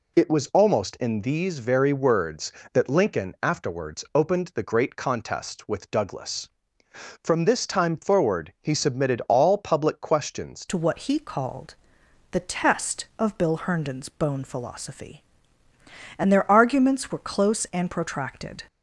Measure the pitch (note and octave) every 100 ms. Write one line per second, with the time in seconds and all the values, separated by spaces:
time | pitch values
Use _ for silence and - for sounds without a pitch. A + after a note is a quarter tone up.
0 | _ - D#3 D3+ C3 F3+ G#3 B2+ F#2+ -
1 | A#2+ A2 G#2 D#3 F#3 D#3 A2 B2+ C#3 C#3
2 | C3+ G#2+ E2 D2+ - - - B2+ A#2+ D3
3 | G#3 - F#2+ - C#3 E3+ G#2 E2+ D#2 D#2
4 | - C#3+ D3+ F3+ F3 - G2+ A2+ C3+ -
5 | C#3+ A#2+ - - - - - G#2 - A2
6 | G2+ A1+ - - - _ _ _ _ -
7 | - - - E3 E3+ B3 - G3 E3+ E3
8 | - G3 B2+ F2+ D#2 _ - D3+ D3+ B2
9 | C3+ A#2+ - A#2+ E3 G3+ - D#3+ D3+ -
10 | - D3+ - - D2 - - F#3 D#3+ -
11 | - D4+ - - C3 - D#3 - _ _
12 | _ _ _ F3+ - - D4+ - - -
13 | - - A3 - E3+ D#3+ - E3+ C#3+ C3
14 | - _ D3+ C#3 B2+ C3 A#2+ - - -
15 | - D3 _ _ _ _ _ _ - -
16 | - - G3 G3 - G#3 A#3+ C#4 C4 C4+
17 | - D#3 - - G3+ A3+ - F3+ F3 -
18 | E3 - C3 - - - - _